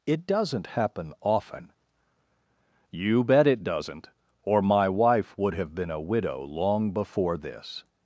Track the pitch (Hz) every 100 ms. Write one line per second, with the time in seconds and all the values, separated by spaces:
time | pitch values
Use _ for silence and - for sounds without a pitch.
0 | - 160 175 202 208 113 85 - 107 -
1 | 80 - 101 107 - - - _ _ _
2 | _ _ _ _ _ _ _ _ _ 82
3 | 101 120 120 131 147 123 90 80 73 76
4 | - _ _ _ - 104 98 101 98 95
5 | 117 120 95 - 98 87 82 82 87 78
6 | 80 113 92 65 69 78 95 107 107 95
7 | 101 - 90 85 73 60 - - _ _